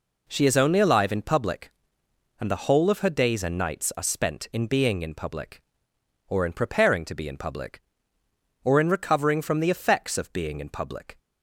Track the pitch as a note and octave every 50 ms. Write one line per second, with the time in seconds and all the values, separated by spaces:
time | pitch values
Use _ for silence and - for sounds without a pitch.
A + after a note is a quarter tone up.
0 | _ _ _ _ _ _ - - C#3+ C3+ B2+ C#3 C3+ D3+ E3+ G3 G#3+ F3 B2+ G#2+
1 | G2+ G2 G#2+ G#2+ - - D#3 D3+ A#2 F#2 - - - - _ _ _ _ _ _
2 | _ _ _ _ _ _ _ _ A2 G2+ F#2+ - - - C#3 D3+ E3 G3 G#3 -
3 | - F#3+ D3+ - B2+ A#2+ A#2 G#2 F#2 E2+ F2 F2+ F2+ E2 D2 - - - - -
4 | E2 - - - - E2+ D2 - - - - A#2 A#2 A2 C3+ C3+ C3+ A#2+ G2+ F2+
5 | E2 D#2+ D#2 - - D#2 - D#2 - _ - _ _ _ _ _ _ _ _ _
6 | _ _ _ _ _ _ G2+ F#2+ F2+ E2+ E2+ - A#2+ - - - A3 G3+ B2 E2+
7 | D#2+ - F2 - D#2 D2 C#2 C#2+ - D#2+ C2+ C#2 B1+ - - - _ _ _ _
8 | _ _ _ _ _ _ _ _ _ _ _ _ _ B2+ C3+ D3 D#3 E3+ F#3+ F#3+
9 | - - D#3 D3 C#3+ D3+ D3+ D#3 D3+ - D#3 D#3 D#3+ E3+ F3+ - - - G3+ -
10 | _ - - - E2+ - _ F#2 E2 D2+ D2 D2 D2 C#2+ - - D#2+ C2+ C#2 -
11 | - - - _ _ _ _ _